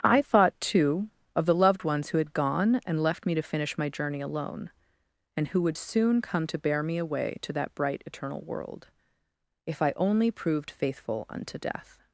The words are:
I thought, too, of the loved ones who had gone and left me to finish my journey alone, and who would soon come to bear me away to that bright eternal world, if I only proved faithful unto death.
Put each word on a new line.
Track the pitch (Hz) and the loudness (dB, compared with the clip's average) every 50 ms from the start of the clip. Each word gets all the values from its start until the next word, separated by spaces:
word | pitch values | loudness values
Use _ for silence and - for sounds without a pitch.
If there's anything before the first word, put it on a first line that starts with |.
| - | 6
I | 220 220 277 285 | 6 4 4 4
thought, | - - 214 190 - - _ | 6 6 8 8 6 4 _
too, | - - - 190 151 143 147 185 208 214 _ _ _ _ _ | -8 2 4 4 4 4 2 0 -2 -6 _ _ _ _ _
of | 160 160 | 0 2
the | 170 170 | 4 4
loved | 175 185 190 190 190 - | 6 6 6 4 4 0
ones | 156 151 147 147 - | 0 0 0 -2 0
who | - | 0
had | 160 156 151 _ | 0 0 0 _
gone | 160 143 139 143 160 196 220 247 254 - | 0 0 2 2 2 2 2 2 0 0
and | - 165 156 156 | -2 -2 2 2
left | 160 175 - - | 0 0 0 -2
me | 180 170 | -2 -2
to | 160 151 | -2 -2
finish | - - 151 151 147 - | -2 -4 -4 -4 -4 -4
my | - 151 | -4 -4
journey | 147 143 - 147 147 143 139 | -4 -4 -4 -4 -4 -4 -6
alone, | 139 143 147 151 143 - - - - 170 _ _ _ _ _ _ _ _ _ _ _ _ _ | -6 -6 -6 -6 -6 -6 -8 -10 -12 -12 _ _ _ _ _ _ _ _ _ _ _ _ _
and | 156 151 - | -4 -4 0
who | - 185 | 0 0
would | 170 165 156 | 0 0 -2
soon | - - - - 226 226 233 233 240 | -4 -12 -2 0 2 2 4 2 2
come | 233 - - 170 160 | 0 0 -2 -2 -2
to | 156 - | -2 -6
bear | 156 - 147 147 147 | -2 -2 0 0 0
me | 151 160 165 | 0 -2 -2
away | 170 170 156 147 131 127 110 - - | -4 -4 -4 -4 -4 -2 -4 -6 -8
to | - - 143 | -10 -6 -4
that | 147 - - _ | -4 -6 -6 _
bright | - 147 143 139 - - | -2 -2 -2 -2 -6 -10
eternal | 160 - - - 139 143 - | -14 -12 -10 -8 -8 -8 -8
world, | 151 160 - - - - - - - - _ _ _ _ _ _ _ _ _ _ _ _ _ _ _ | -8 -8 -8 -8 -8 -10 -12 -16 -18 -20 _ _ _ _ _ _ _ _ _ _ _ _ _ _ _
if | - 156 - | -10 -4 0
I | 160 143 - | 0 0 0
only | - 185 196 208 214 226 233 | 0 0 2 2 2 2 0
proved | 220 - - 165 156 151 147 - | -2 -2 -2 -2 -2 -2 -4 -8
faithful | - _ 143 135 139 - _ - 110 110 - | -6 _ -4 -4 -4 -6 _ -6 -6 -6 -6
unto | - - - - - - | -8 -10 -10 -10 -10 -12
death. | 156 - - - - - - - _ _ _ | -8 -8 -6 -6 -8 -12 -16 -20 _ _ _